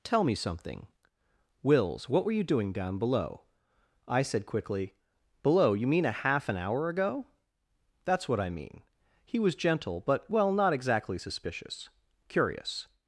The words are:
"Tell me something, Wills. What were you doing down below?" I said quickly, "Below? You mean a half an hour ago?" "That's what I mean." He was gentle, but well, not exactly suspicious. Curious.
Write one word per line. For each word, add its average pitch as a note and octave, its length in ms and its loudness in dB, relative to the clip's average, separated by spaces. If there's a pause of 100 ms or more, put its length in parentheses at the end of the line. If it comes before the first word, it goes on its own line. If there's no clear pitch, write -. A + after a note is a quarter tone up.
"Tell A3+ 200 2
me A#2+ 120 4
something, - 520 -8 (760)
Wills. A#2+ 440 2
What D3+ 180 2
were A3+ 60 -2
you G#3+ 120 0
doing A2+ 280 0
down F#2+ 280 -4
below?" A#2 420 -2 (680)
I B2 140 2
said A2 240 -2
quickly, G2 480 -4 (480)
"Below? D3 320 4
You G#2+ 140 0
mean D#3+ 180 2
a A#2+ 60 2
half C#3 380 -2
an G2+ 80 -2
hour A#2 320 -4
ago?" G3 360 -4 (800)
"That's F3+ 240 0
what A#2 100 2
I F#2+ 100 -2
mean." E2 340 -10 (420)
He - 140 -2
was F#3+ 160 4
gentle, D3+ 460 0
but - 280 0
well, G3+ 240 4
not G3 200 4
exactly B2 440 0
suspicious. - 760 -10 (380)
Curious. - 600 -2 (180)